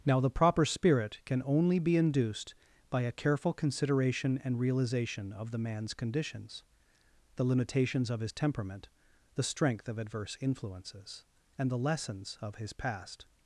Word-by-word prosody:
Now, 130 -2 +5
the 135 +1 +3
proper 165 +3 +5
spirit 125 - +3
can 130 -1 -1
only 170 +6 +4
be 170 0 +3
induced 140 -10 +2 0.3
by 130 - 0
a 120 0 -1
careful 145 +6 +1
consideration 135 -3 +1
and 125 -3 -1
realization 125 -5 0
of 110 +2 -9
the 120 - -4
man's 110 -1 -4
conditions 115 -3 -5 0.7
the 130 - +1
limitations 125 0 +2
of 120 -2 -2
his 110 -1 -5
temperament, 110 - -3 0.5
the - - 0
strength 130 -10 0
of 120 -2 -6
adverse 110 -2 -7
influences, 100 -7 -6 0.3
and 135 -2 0
the 125 - 0
lessons 125 -7 -3
of 105 -1 -8
his 110 -2 -9
past. - - -7
125 Hz, 150 wpm, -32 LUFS, 110-140 Hz, 0.7 s, Now